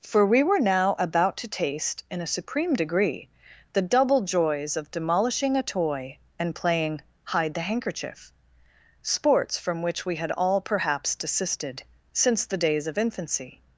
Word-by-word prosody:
For 210 -2 +4
we 235 +6 +6
were 390 +7 +4
now 195 -3 +3
about 175 +1 +2
to 235 - -7
taste, 150 -5 -3
in 180 - -6
a 170 - -6
supreme 290 - -1
degree, 175 0 0 0.5
the 195 - +3
double 260 +7 +4
joys 155 -6 0
of 150 -2 -7
demolishing 215 +12 +1
a 265 - +1
toy 145 - -3 0.2
and 170 -1 -2
playing 160 -3 0 0.2
"Hide 165 -4 0
the 170 - -4
handkerchief": 220 +8 -5 0.7
sports 295 -2 +2
from 170 -1 -4
which 170 +1 -2
we 180 -1 -2
had 165 0 -4
all 190 +2 +1
perhaps 165 -9 0
desisted 155 -5 -2 0.3
since 240 -4 +4
the 190 - -4
days 155 -3 +1
of 160 - -5
infancy. 180 - -3
175 Hz, 155 wpm, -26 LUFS, 160-210 Hz, 0.7 s, we